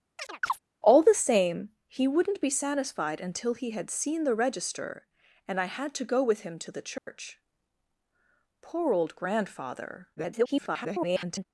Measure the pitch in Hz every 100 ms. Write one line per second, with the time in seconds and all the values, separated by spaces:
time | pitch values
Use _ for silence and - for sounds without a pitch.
0 | _ - 571 302 - - _ _ 214 269
1 | 330 415 - 220 180 175 202 _ _ -
2 | 262 294 359 403 269 - 277 285 262 -
3 | 151 156 180 175 240 233 247 214 - -
4 | 285 330 294 214 254 190 - - - -
5 | _ _ _ _ - 185 185 - 285 -
6 | 240 247 254 214 170 165 - - - -
7 | - - - - _ _ _ _ _ _
8 | _ _ _ _ _ _ - 330 330 185
9 | 160 - 180 220 190 - 131 - - -
10 | 185 - 160 226 247 285 - 160 - 214
11 | 175 185 175 196 -